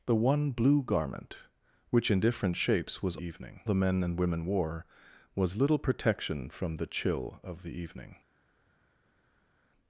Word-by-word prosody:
The 120 Hz, -, +4 dB
one 140 Hz, +6 st, +3 dB
blue 135 Hz, +4 st, +5 dB
garment, 125 Hz, -, -3 dB, 0.5 s
which 120 Hz, -2 st, +4 dB
in 95 Hz, -3 st, +4 dB
different 105 Hz, -6 st, +2 dB
shapes -, -, +1 dB
was 95 Hz, -3 st, -2 dB
evening 85 Hz, -2 st, -10 dB
the 105 Hz, -3 st, +1 dB
men 95 Hz, -1 st, +2 dB
and 85 Hz, 0 st, -3 dB
women 85 Hz, -2 st, 0 dB
wore, 85 Hz, -4 st, -2 dB, 0.5 s
was 95 Hz, 0 st, 0 dB
little 145 Hz, +4 st, +4 dB
protection 100 Hz, -, -1 dB
from 80 Hz, -3 st, -5 dB
the -, -, -4 dB
chill -, -, -2 dB
of 90 Hz, 0 st, -11 dB
the 85 Hz, -, -9 dB
evening. 85 Hz, -2 st, -10 dB
95 Hz, 145 wpm, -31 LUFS, 85-120 Hz, 0.5 s, blue